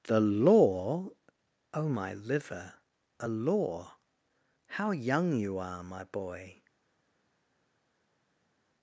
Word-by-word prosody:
"The 110 -1 +3
law! 115 - +5 0.6
oh, 155 -1 -2
my 110 -9 -3
liver, 105 -5 -6 0.5
a 120 - -5
law! 115 - -2 0.7
How 210 +1 -3
young 155 - 0
you 100 -6 -2
are, 90 -1 -8
my 95 +1 -12
boy! 95 -1 -10
110 Hz, 90 wpm, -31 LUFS, 95-150 Hz, 0.7 s, law